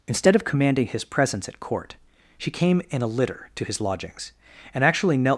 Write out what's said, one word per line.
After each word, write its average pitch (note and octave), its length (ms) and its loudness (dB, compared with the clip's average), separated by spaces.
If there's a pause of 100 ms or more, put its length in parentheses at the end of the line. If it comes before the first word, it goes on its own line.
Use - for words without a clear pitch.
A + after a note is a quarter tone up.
Instead F#3+ 280 4
of A3 80 4
commanding C#3 440 2
his - 160 -6
presence B2 440 -2
at - 120 -18
Court - 360 -8 (420)
she - 140 -6
came F3+ 380 2
in C3 120 -4
a A#2+ 60 0
litter A2+ 480 -2
to A2+ 100 -4
his G#2+ 180 -6
lodgings F#2+ 500 -6 (420)
and C3 120 0
actually D#3+ 320 2
knelt. C3 100 2 (100)